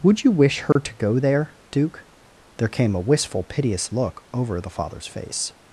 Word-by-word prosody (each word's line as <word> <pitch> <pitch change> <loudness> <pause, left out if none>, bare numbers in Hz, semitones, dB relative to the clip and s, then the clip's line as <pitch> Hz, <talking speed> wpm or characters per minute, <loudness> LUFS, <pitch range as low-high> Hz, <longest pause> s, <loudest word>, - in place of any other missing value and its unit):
"Would 210 +4 +6
you 270 - +7
wish 145 -7 +5
her 150 -1 +4
to 135 -5 -8
go 110 +2 +1
there, 140 +2 +2 0.2
Duke?" 150 +3 -1 0.5
There 115 - +1
came 110 -3 +1
a 90 - -2
wistful 140 -7 +1
piteous 110 -4 -2
look 125 +3 -3
over 120 -8 -3
the - - -11
father's - - -7
face. - - -5
130 Hz, 190 wpm, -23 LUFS, 110-150 Hz, 0.5 s, you